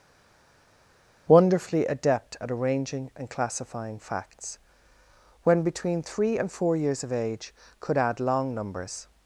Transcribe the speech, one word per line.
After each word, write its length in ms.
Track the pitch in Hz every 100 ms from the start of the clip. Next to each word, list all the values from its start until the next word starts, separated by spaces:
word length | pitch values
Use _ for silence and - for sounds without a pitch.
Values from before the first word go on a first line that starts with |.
| _ _ _ _ _ _ _ _ _ _ _ _ -
Wonderfully 560 | 165 185 180 - 165
adept 540 | - 143 147 123 - -
at 100 | 120
arranging 600 | 120 127 135 135 135 131
and 140 | - 127
classifying 720 | - 117 - 123 120 110 107
facts. 600 | - 98 - - - - _ _ _ _ _ _ - _
When 180 | - 175
between 400 | 170 - 175 170
three 360 | - - 214 226
and 120 | 185
four 280 | - 175 165
years 260 | 147 139
of 80 | 127
age 420 | 123 113 110 - _ - _
could 160 | - 139
add 240 | 120 117
long 340 | 127 131 135
numbers. 540 | 113 104 101 95 - - _